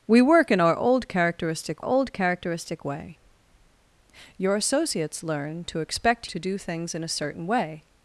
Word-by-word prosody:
We 230 Hz, +3 st, +9 dB
work 320 Hz, +1 st, +7 dB
in 205 Hz, -, +5 dB
our 165 Hz, -1 st, +5 dB
old 250 Hz, -1 st, +2 dB
characteristic 170 Hz, -3 st, -2 dB
old 260 Hz, 0 st, +1 dB
characteristic 175 Hz, -3 st, -3 dB
way. 140 Hz, +2 st, -9 dB, 1.2 s
Your 195 Hz, +1 st, +1 dB
associates 205 Hz, -, 0 dB
learn 155 Hz, +2 st, -5 dB
to 165 Hz, -, -6 dB
expect 235 Hz, +9 st, 0 dB
to 180 Hz, -, -7 dB
do 190 Hz, +3 st, -4 dB
things 170 Hz, -3 st, -7 dB
in 165 Hz, -1 st, -6 dB
a -, -, -8 dB
certain 155 Hz, +2 st, -4 dB
way. 165 Hz, -10 st, -2 dB
175 Hz, 155 wpm, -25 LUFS, 160-225 Hz, 1.2 s, We